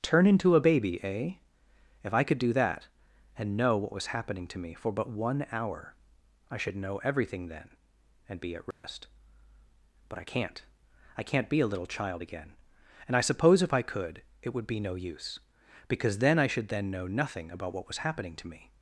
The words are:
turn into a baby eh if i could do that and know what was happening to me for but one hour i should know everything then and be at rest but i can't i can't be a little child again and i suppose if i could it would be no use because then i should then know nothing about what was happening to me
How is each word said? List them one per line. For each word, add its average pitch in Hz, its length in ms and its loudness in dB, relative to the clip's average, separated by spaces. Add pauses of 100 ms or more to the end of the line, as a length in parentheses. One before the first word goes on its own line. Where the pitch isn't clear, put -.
turn 175 240 6
into 185 300 8
a 156 60 8
baby 120 420 4
eh 113 320 -4 (680)
if 101 100 -2
i 117 100 4
could 143 160 2
do 120 140 2
that 113 340 0 (500)
and 104 200 -2
know 120 200 4
what 101 140 -2
was - 160 -6
happening 95 400 -4
to - 120 -10
me 85 140 -10
for - 180 -4
but 110 180 -2
one 120 420 -2
hour 110 440 -6 (540)
i 113 80 -8
should 98 180 -4
know 98 220 -4
everything 113 500 -2
then 80 220 -14 (580)
and 92 140 -8
be 87 140 -6
at 82 120 -12
rest - 400 -14 (1000)
but - 80 -10
i 87 60 -12
can't - 420 -6 (540)
i 113 40 -6
can't 127 280 -2
be 151 100 2
a 131 60 2
little 92 200 -4
child 92 380 -6
again 82 320 -12 (540)
and 127 80 0
i 120 60 4
suppose 170 420 6
if 165 100 0
i 127 80 2
could 87 400 -6 (220)
it 123 100 -6
would 117 140 -6
be 110 120 -4
no 98 140 -4
use 90 460 -10 (480)
because 104 320 -2
then 147 180 4
i 143 80 4
should 117 220 -4
then 101 240 -4
know 92 160 -6
nothing 95 420 -4
about 92 240 -8
what 92 140 -10
was - 100 -10
happening 101 380 -6
to - 120 -14
me - 340 -16